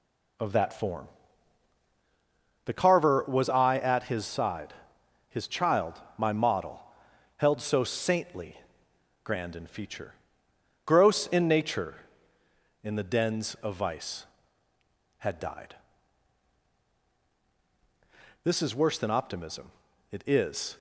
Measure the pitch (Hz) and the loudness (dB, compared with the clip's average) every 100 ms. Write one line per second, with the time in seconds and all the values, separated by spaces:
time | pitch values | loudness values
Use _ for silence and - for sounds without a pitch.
0 | _ _ _ _ 107 104 98 - 104 82 | _ _ _ _ 0 2 2 -2 -6 -6
1 | 67 - _ _ _ _ _ _ _ _ | -12 -20 _ _ _ _ _ _ _ _
2 | _ _ _ _ _ _ - - 185 185 | _ _ _ _ _ _ -10 2 6 6
3 | 151 135 - 131 127 127 131 131 127 123 | 6 2 2 0 2 2 2 2 0 0
4 | - 117 98 - 110 85 76 - - _ | 0 -4 -4 -2 -2 -4 -12 -18 -20 _
5 | _ _ _ 117 - - 175 123 82 85 | _ _ _ -10 -8 -2 0 0 -2 -10
6 | - - 110 107 120 98 78 - - - | -20 -2 -2 2 2 2 -4 -14 -20 -20
7 | - _ _ - 147 143 - 139 120 - | -20 _ _ 0 2 2 0 0 0 -4
8 | - 175 - 92 82 - - _ _ _ | -2 -2 -2 -12 -14 -18 -20 _ _ _
9 | _ _ - 98 87 82 82 - 98 - | _ _ -6 -6 -6 -10 -14 -12 -12 -12
10 | - - _ _ _ _ _ _ - 165 | -16 -20 _ _ _ _ _ _ 4 8
11 | 202 - - 175 170 156 156 - 80 - | 8 6 0 0 4 2 2 -6 -6 -12
12 | - _ _ _ _ _ _ _ 107 107 | -20 _ _ _ _ _ _ _ -6 -6
13 | 92 120 113 110 104 - 107 92 95 78 | -2 0 0 -2 -8 -8 -10 -4 -6 -6
14 | - - - _ _ _ _ _ _ _ | -12 -14 -18 _ _ _ _ _ _ _
15 | _ _ 107 80 82 65 - - _ _ | _ _ -6 -6 -10 -12 -18 -20 _ _
16 | _ _ _ _ _ _ _ _ _ _ | _ _ _ _ _ _ _ _ _ _
17 | _ _ _ _ _ _ _ _ _ _ | _ _ _ _ _ _ _ _ _ _
18 | _ - - _ 170 165 147 117 160 - | _ -20 -20 _ -4 -2 -2 2 0 0
19 | 107 117 - 90 80 - 87 _ _ _ | 0 0 -2 -10 -10 -14 -16 _ _ _
20 | _ 101 - 139 85 67 - - | _ -12 0 2 2 -6 -12 -14